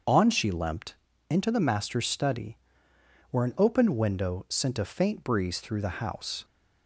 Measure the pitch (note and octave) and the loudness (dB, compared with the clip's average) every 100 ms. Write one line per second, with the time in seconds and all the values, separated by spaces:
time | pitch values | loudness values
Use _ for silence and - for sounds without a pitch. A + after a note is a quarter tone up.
0 | - C3+ A3+ - G#2+ F2 E2 A2 - - | 6 6 6 2 -2 -2 -2 -4 -10 -20
1 | _ _ _ F3 A3+ A#3 D3 G#2 - A#2+ | _ _ _ -2 0 0 0 0 -2 -4
2 | - - C#3 A#2+ A2 - _ _ _ _ | -4 -2 -2 -2 -8 -14 _ _ _ _
3 | _ _ _ B2 B2 - G#3+ A3+ A#3 A#2 | _ _ _ 0 0 2 4 4 2 2
4 | A2 F#2+ F#2 F#2 - - C3+ B2 G2 - | 0 0 -2 -4 -6 -4 -2 -2 -4 0
5 | G3 - - A2 F2+ - - G#2+ G2+ - | -2 -2 -2 0 0 -4 -6 -4 -4 -4
6 | G#2 - - - - _ _ _ | -8 -8 -10 -10 -14 _ _ _